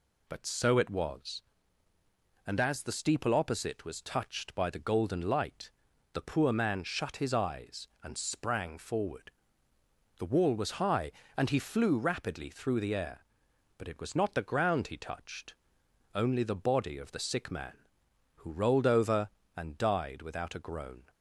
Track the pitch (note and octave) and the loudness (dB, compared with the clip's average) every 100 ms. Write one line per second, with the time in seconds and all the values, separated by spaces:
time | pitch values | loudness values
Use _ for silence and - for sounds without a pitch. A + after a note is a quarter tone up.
0 | _ _ _ - - - A#2+ B2 - F#2+ | _ _ _ -10 -6 2 6 6 4 0
1 | D#2 C2 - - _ _ _ _ _ _ | -2 -4 -12 -14 _ _ _ _ _ _
2 | _ _ _ _ - G2+ B2+ D3 - - | _ _ _ _ -4 0 0 0 -6 -2
3 | - D#3 B2 B2 D#3+ A#2 E2 - D#2+ - | 2 2 4 4 2 -2 -2 -6 -10 -10
4 | - C3 - - - - F2+ D#2+ - A2 | -4 -4 -4 -10 -8 -2 -2 -2 0 2
5 | A2 F2+ F2 C#3+ F#2 _ - _ _ _ | 2 0 0 0 -2 _ -20 _ _ _
6 | _ F2 - D#3+ D3 A2+ A2+ G2 E2+ - | _ -10 -2 4 4 4 2 0 -2 -4
7 | C#3+ - C#3 B2 F#2 C2+ - - - _ | -6 -4 0 2 0 -4 -12 -16 -16 _
8 | - - - - A2 A#2 E2+ D#2+ - A#2 | -12 -8 -6 -4 -2 -2 -2 -10 -4 -2
9 | G2 C2 - _ _ _ _ _ _ _ | -2 -6 -16 _ _ _ _ _ _ _
10 | _ _ F2 C#3+ F3 A2 G2+ - G3 C3+ | _ _ 0 2 4 2 -2 0 2 2
11 | D2+ - - - C3+ C#3 - A3 A3+ B2+ | -2 -12 -8 -2 2 2 0 2 4 4
12 | A#2+ A#2+ - D#2+ C#2+ - - A#2+ G#2 G2+ | 2 -2 -4 -4 -10 -4 0 2 2 0
13 | D#2 B1 _ _ _ _ _ _ F2 E2 | -2 -8 _ _ _ _ _ _ -12 -10
14 | E2 - G3+ - G2+ C3 F3 D#3+ G#2 - | -4 -2 0 0 0 0 2 2 -2 -8
15 | - - - - - - _ _ _ _ | -10 -10 -10 -16 -16 -20 _ _ _ _
16 | _ G2+ A#2+ B2+ A2 G2 B2+ C3 F2+ C#2 | _ 0 2 2 0 0 2 0 0 -10
17 | C#2 - - B2+ - D#2 C2 - _ _ | -10 -8 -4 -4 -4 -8 -8 -14 _ _
18 | _ _ _ - E2+ D#2+ A2 C3+ B2+ A#2 | _ _ _ -14 -12 0 4 6 6 6
19 | A2 G#2+ G#2 _ _ - E2 D2 A2+ G2 | 6 2 2 _ _ -8 -8 0 2 2
20 | D2 C2+ D#2+ D#2+ E2+ F2+ - E2 C2 B1 | -2 -8 -8 -6 -6 -6 -8 -8 -8 -12
21 | - _ | -20 _